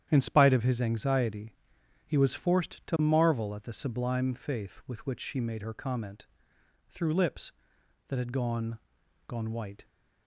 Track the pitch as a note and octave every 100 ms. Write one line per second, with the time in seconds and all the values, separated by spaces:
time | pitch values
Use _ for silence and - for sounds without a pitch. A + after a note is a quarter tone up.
0 | _ D3 - D3+ C#3 B2+ A#2+ A#2+ A#2 A2+
1 | C3+ C3+ A#2 G#2 G#2+ _ _ _ _ _
2 | _ D3 C3+ - - F3+ E3+ - - D#3+
3 | D3+ D#3 E3 C3 G#2 G#2 - - B2+ A2+
4 | B2 B2+ C3 B2 - B2 G2+ - - A#2
5 | - B2 - C3 A#2 A2+ G#2+ G#2+ C3+ B2
6 | G#2 G2+ - _ _ _ _ _ _ -
7 | D#3+ E3 F3 - - _ _ _ _ _
8 | _ B2+ B2 B2+ A#2+ A#2 A2+ A2+ _ _
9 | _ _ - A#2+ A2 A2+ G#2 G2+ - _
10 | _ _